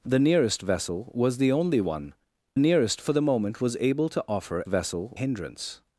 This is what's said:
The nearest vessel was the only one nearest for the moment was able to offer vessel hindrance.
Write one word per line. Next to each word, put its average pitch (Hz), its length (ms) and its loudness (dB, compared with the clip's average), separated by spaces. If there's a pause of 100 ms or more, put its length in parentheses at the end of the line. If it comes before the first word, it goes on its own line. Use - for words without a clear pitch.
The 131 160 2
nearest 143 440 2
vessel 92 500 -4
was 120 240 0
the 135 140 2
only 156 280 2
one 78 360 -4 (420)
nearest 147 440 2
for 156 100 -2
the 147 100 2
moment 113 380 0
was 120 200 0
able 143 300 4
to - 180 -4
offer 90 400 -2
vessel 92 480 -2
hindrance. 104 680 -6 (180)